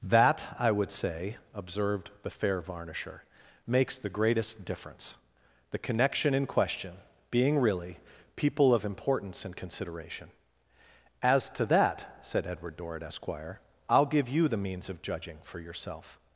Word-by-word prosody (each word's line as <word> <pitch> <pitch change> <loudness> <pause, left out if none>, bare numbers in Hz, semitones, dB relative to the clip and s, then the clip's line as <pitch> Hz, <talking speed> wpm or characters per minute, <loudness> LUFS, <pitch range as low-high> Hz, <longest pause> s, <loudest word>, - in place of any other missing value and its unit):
'That, 115 +3 +5
I 120 -2 +4
would 100 -1 0
say,' 95 +2 -4 0.2
observed 100 0 -3
the - - -5
fair 95 -3 0
varnisher, 85 -2 -8 0.5
'Makes 130 +2 +2
the 105 - -4
greatest 110 0 +1
difference. - - -8 0.6
The - - -3
connection 135 +4 +2
in 135 0 +2
question, - - 0 0.3
being 135 +5 +4
really 90 - 0 0.4
people 145 -3 +5
of 115 -4 +3
importance 100 -2 -2
and 95 -1 -8
consideration' 85 -3 -8 0.9
'As 130 0 +5
to - - -1
that,' - - +3
said - - -2
Edward 85 -3 -8
Dorrit, 85 -2 -7
Esquire, 80 - -8 0.3
'I'll 145 - +7
give 145 -2 +2
you 155 +6 +4
the 115 - -1
means 95 -2 -5
of 90 -4 -9
judging - - -6
for - - -11
yourself. 85 0 -10
100 Hz, 145 wpm, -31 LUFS, 90-125 Hz, 0.9 s, I'll